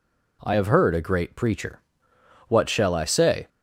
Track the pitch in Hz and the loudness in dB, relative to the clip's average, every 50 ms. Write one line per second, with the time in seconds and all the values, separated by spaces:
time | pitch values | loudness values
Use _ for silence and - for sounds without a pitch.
0 | _ _ _ _ _ _ _ _ - - 104 107 98 92 131 - 170 98 82 85 | _ _ _ _ _ _ _ _ -4 0 0 0 2 2 2 4 4 2 0 -2
1 | 80 - 95 87 87 - _ - - 117 98 - - - - - _ _ _ _ | -2 -2 -2 -2 -2 -6 _ -4 -2 -2 -2 -2 -6 -12 -12 -14 _ _ _ _
2 | _ _ _ _ _ _ - - - _ 113 110 - - - - 107 92 87 82 | _ _ _ _ _ _ -20 -20 -6 _ 2 2 2 2 -2 0 0 0 0 -2
3 | 80 - - - 165 156 87 - - _ _ _ | -4 -2 0 2 2 2 2 -2 -6 _ _ _